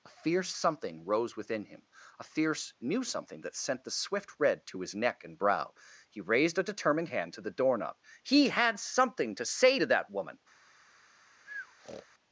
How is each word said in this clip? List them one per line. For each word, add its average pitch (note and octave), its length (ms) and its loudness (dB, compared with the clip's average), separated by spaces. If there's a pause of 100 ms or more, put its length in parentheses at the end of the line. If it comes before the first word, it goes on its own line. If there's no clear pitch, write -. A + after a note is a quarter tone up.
A - 60 -20
fierce F3+ 400 0
something F#2+ 560 -2
rose G#2+ 300 0
within G#2+ 300 -4
him - 220 -20 (300)
a - 60 -16
fierce - 580 -2
new F3 220 -2
something D#2+ 380 -8
that - 140 -10
sent - 280 -4
the A2+ 80 -10
swift - 480 -6
red A#2 260 2
to - 160 -10
his F2+ 140 -8
neck A#2 280 -2
and E2 140 -16
brow. F#2 380 2 (340)
He - 100 -12
raised B2 380 2
a F#3 60 2
determined E3+ 460 0
hand F2+ 240 -4
to - 80 -14
the G2+ 100 -6
doorknob A#2+ 460 0 (260)
he C4+ 260 6
had A3 300 2
something D#3 560 0
to A#2+ 100 -6
say C4 320 4
to F3+ 120 2
that A2+ 220 2
woman! F#2 300 -6 (1900)